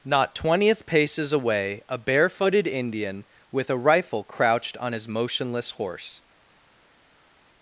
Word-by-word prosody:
Not 135 -1 +2
twentieth 205 +7 +2
paces 150 -1 +2
away 105 -7 -1
a 130 - -5
barefooted 190 - +3
Indian 110 -6 -5 0.3
with 135 0 -3
a 135 - 0
rifle 155 - +2
crouched 115 +4 0
on 125 -1 -5
his 110 0 -6
motionless 120 +2 -2
horse. - - -8
130 Hz, 120 wpm, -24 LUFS, 115-155 Hz, 0.3 s, barefooted